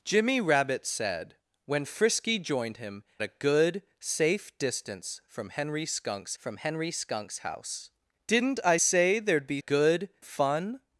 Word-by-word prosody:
Jimmy 235 +6 +3
Rabbit 140 - +2
said, - - -3 0.3
when 145 +1 -1
Frisky 225 +6 +2
joined 125 - -3
him 105 -3 -12 0.2
a 105 - -3
good, 160 +7 +2 0.2
safe 170 +6 0
distance 115 - -4
from - - -10
Henry 150 +1 -4
Skunk's 100 -10 -4
from - - -10
Henry 160 +1 -3
Skunk's 110 -9 -5
house. - - -8 0.4
"Didn't 245 +5 +3
I 170 -2 +6
say 180 +5 +5
there'd 155 -10 +1
be 140 -1 -3
good 155 +7 +2
fun?" 160 - -2
155 Hz, 135 wpm, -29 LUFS, 140-195 Hz, 0.4 s, I